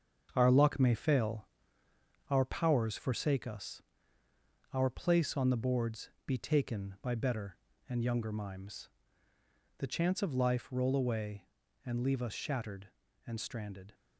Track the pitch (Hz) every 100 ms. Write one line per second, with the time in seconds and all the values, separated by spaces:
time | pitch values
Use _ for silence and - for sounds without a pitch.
0 | _ _ _ 127 123 131 147 - 127 117
1 | - 139 110 107 - _ _ _ _ _
2 | _ _ _ 135 127 - 165 135 113 -
3 | - 120 151 139 117 107 - - _ _
4 | _ _ _ _ _ _ _ 131 131 -
5 | - 175 156 143 127 120 127 127 117 110
6 | - _ - 127 - 151 - 107 98 98
7 | 127 120 131 117 101 - _ _ - 120
8 | 120 120 110 107 101 95 98 - - _
9 | _ _ _ _ _ _ _ _ 127 -
10 | 170 185 180 127 123 123 - 127 127 135
11 | 123 113 107 104 _ _ _ _ 123 120
12 | 127 131 120 - - 131 110 98 98 _
13 | _ _ - 113 - 117 104 95 95 _
14 | _